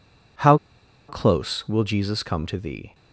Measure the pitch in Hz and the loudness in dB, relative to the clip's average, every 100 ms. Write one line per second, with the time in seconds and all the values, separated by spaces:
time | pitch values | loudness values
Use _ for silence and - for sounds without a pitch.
0 | _ _ _ - 147 147 _ _ _ _ | _ _ _ 2 6 6 _ _ _ _
1 | - - 113 78 - - - 107 101 104 | -18 0 2 2 -2 -10 -4 -2 0 -2
2 | 98 104 - 85 78 95 90 55 - _ | -2 -6 -6 -6 -6 -8 -8 -12 -14 _
3 | _ | _